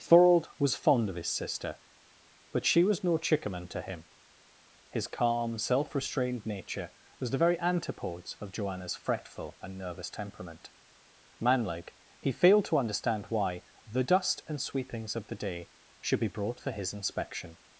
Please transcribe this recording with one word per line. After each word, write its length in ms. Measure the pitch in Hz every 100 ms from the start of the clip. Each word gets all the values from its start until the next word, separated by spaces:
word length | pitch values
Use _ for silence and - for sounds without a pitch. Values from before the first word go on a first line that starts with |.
Thorold 480 | - 170 180 175 - -
was 160 | 143
fond 380 | - - 127 104
of 40 |
his 140 | 87 82
sister, 480 | - 98 - 85 - _ _ _ _ - - _
but 120 | 123
she 200 | - 170
was 200 | 190 196
no 140 | 180 165
chickaman 520 | - 147 - 90 92
to 120 | 98
him. 240 | - 85 - - _ _ _ _ _ - _
His 160 | 120 -
calm, 500 | - 120 117 117 113
self 380 | - 123 -
restrained 500 | 139 - - 127 123
nature 460 | 107 101 - - 87 - - -
was 120 | 127
the 80 | 131
very 200 | 170 175
antipodes 800 | 175 180 - - 95 87 - -
of 120 | 101
Joanna's 440 | 107 101 92 92
fretful 640 | - - 113 - - 80 -
and 160 | 92 95
nervous 320 | 92 87 -
temperament. 580 | - 104 - 90 82 - _ _ _ _ _ _ _
Manlike, 540 | 117 131 104 85 - - - -
he 100 | -
failed 340 | - 175 208
to 120 | - 151
understand 480 | 117 - 127 110 101
why 360 | 110 95 90 - - -
the 160 | 117
dust 400 | 131 185 - - -
and 140 | 151
sweepings 560 | - 135 127 113 113 113
of 120 | -
the 80 | 110
day 340 | 101 87 85 - - -
should 180 | - 123
be 80 | 107
brought 320 | - 104 127
for 120 | -
his 200 | - 92
inspection. 680 | 104 - - 82 - 90 82 _